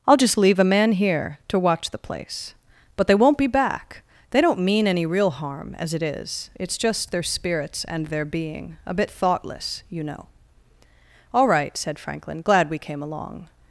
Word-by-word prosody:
I'll 280 +2 +10
just 250 -5 +4
leave 195 -1 +6
a - - +8
man 205 +4 +5
here 180 -7 0
to 195 - +1
watch 170 -2 +1
the - - -9
place. - - -9 0.4
But 195 -1 +1
they 200 - +7
won't 275 +8 +6
be 275 0 +2
back. 270 +1 -1 0.3
They 270 - +5
don't 325 - +3
mean 205 +3 +3
any 175 -3 +1
real 190 +4 +2
harm, 140 -2 -9
as 165 -1 -5
it 165 - -3
is. 155 -3 -5
It's 185 -2 -4
just 225 -3 -1
their 175 -1 -2
spirits 165 -2 -3
and 160 -2 -5
their 150 -1 -3
being 160 +1 -8
a - - -6
bit 210 +3 -1
thoughtless, 180 -1 -3
you 165 -3 -8
know." 145 -1 -10 1.1
"All - - +5
right," - - +2
said - - -5
Franklin. 75 - -10
"Glad 180 -3 +4
we 160 -1 -5
came 145 -1 -9
along. 150 +1 -11
180 Hz, 195 wpm, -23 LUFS, 155-205 Hz, 1.1 s, I'll